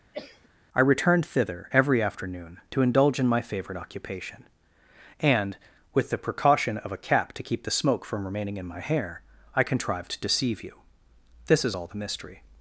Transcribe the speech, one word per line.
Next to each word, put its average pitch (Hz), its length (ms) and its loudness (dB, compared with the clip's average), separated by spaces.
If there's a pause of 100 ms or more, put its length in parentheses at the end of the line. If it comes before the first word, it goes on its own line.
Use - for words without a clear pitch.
(720)
I 123 80 2
returned 156 440 4
thither 92 480 -2
every 131 300 4
afternoon, 90 560 -6 (120)
to 135 120 2
indulge 135 360 4
in 131 80 2
my 120 140 2
favorite 95 360 -6
occupation; - 720 -12 (720)
and, 107 380 2 (380)
with 127 160 2
the 110 80 -2
precaution 123 580 2
of 104 140 -8
a 98 60 -6
cap - 360 0
to - 100 -12
keep - 200 -6
the - 80 -6
smoke 127 340 0
from 101 180 -4
remaining 101 340 -4
in 92 100 -8
my 87 120 -10
hair, 95 440 -4 (320)
I 131 80 2
contrived 107 480 -2
to - 100 -10
deceive 107 420 -2
you. - 200 -16 (640)
This 156 180 4
is 104 100 -2
all 87 140 -6
the 104 100 -12
mystery. - 460 -10 (180)